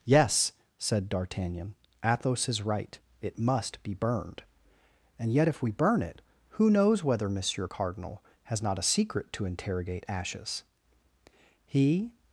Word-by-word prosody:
"Yes," 145 +4 +6 0.3
said 100 -3 0
D'Artagnan, 90 0 -5 0.3
"Athos 120 +3 +2
is 110 -4 0
right, 105 -1 -3 0.2
it - - -7
must 120 0 -1
be 105 - -6
burned. 115 +1 -3 0.8
And 115 -1 -1
yet 150 +6 +5
if 155 -4 0
we 120 -4 0
burn 105 - +3
it, - - -9 0.3
who 220 0 +6
knows 205 0 +5
whether 115 -8 +1
Monsieur 95 -1 -2
Cardinal - - -6 0.2
has 110 -1 -3
not 95 -3 -1
a - - +2
secret 210 +1 +1
to 105 - -4
interrogate 90 -1 -5
ashes?" 95 -4 -5 1.0
"He 160 +12 +2
110 Hz, 140 wpm, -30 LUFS, 95-135 Hz, 1.0 s, Yes